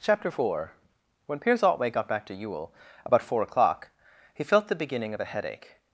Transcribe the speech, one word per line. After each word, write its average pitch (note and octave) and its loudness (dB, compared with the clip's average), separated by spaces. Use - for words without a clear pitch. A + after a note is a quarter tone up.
CHAPTER G#3 2
four E2+ -2
When D3 -6
Piers A#3 0
Otway C#3 2
got A2 -2
back G#2+ -4
to - -14
Ewell, F#2+ -10
about A#2+ 6
four A2+ -2
o'clock, - 2
he - -10
felt G#3 2
the F3 -4
beginning A#2+ -4
of G#2 -8
a G2 -2
headache. - -8